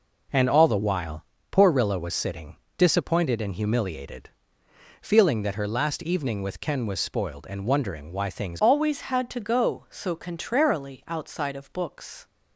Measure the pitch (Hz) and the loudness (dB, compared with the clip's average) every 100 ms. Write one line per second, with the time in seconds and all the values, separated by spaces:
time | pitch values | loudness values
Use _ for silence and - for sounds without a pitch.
0 | _ _ _ 135 127 143 160 104 104 92 | _ _ _ 2 4 6 6 4 2 0
1 | 80 78 _ _ _ - 196 135 104 95 | -2 -8 _ _ _ 6 6 6 2 0
2 | 85 - - 80 78 - _ - 175 180 | -2 -4 -4 -6 -12 -16 _ 2 4 4
3 | - 170 156 113 101 92 104 120 98 76 | 2 0 2 0 -2 -2 0 2 0 -4
4 | 69 64 - _ _ _ _ _ - - | -8 -12 -14 _ _ _ _ _ -20 -20
5 | - 220 185 113 101 98 104 117 147 - | 4 6 6 2 -2 -2 -2 0 -2 -4
6 | 160 180 139 104 98 - - 143 113 95 | -4 -2 -2 -2 -4 -4 -4 -2 -2 -4
7 | - 120 92 71 - 98 98 143 107 78 | -4 -2 -4 -6 -10 -6 0 0 0 -6
8 | 78 90 98 - 98 87 220 285 302 285 | -8 -4 -4 -4 -6 2 4 4 2 -2
9 | - 254 247 247 202 240 202 120 - - | -4 -4 -2 -8 -2 0 0 -2 -12 -8
10 | 190 165 180 170 - 247 311 165 139 135 | -6 -6 -6 -8 -2 2 2 0 -4 -14
11 | - 165 - - 143 139 - - 175 - | -6 -6 -6 -6 -4 -6 -8 -4 -4 -6
12 | - - - _ _ | -16 -16 -20 _ _